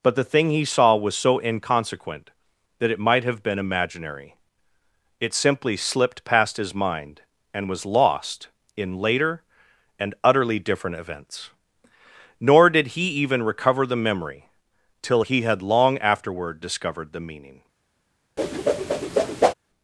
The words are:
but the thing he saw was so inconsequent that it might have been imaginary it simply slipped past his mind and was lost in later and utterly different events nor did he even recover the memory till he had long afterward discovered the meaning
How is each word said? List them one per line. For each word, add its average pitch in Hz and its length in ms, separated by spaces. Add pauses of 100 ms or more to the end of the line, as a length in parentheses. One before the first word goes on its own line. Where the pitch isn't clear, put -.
but 123 120
the 131 80
thing 156 280
he 151 140
saw 117 300
was 104 200
so 127 240
inconsequent 113 920 (480)
that 117 120
it 104 80
might 117 240
have 117 200
been 101 160
imaginary 85 760 (840)
it 117 140
simply 135 440
slipped - 480
past 110 320
his 98 160
mind 80 480 (320)
and 101 160
was 92 160
lost 101 640 (280)
in 92 220
later 135 460 (560)
and 101 240
utterly 123 340
different 92 380
events 82 560 (880)
nor 147 320
did 156 160
he 160 240
even 135 320
recover 127 420
the 123 100
memory 95 540 (540)
till 120 180
he 123 240
had 107 200
long 127 360
afterward 90 640
discovered 82 500
the 82 80
meaning 76 440 (2250)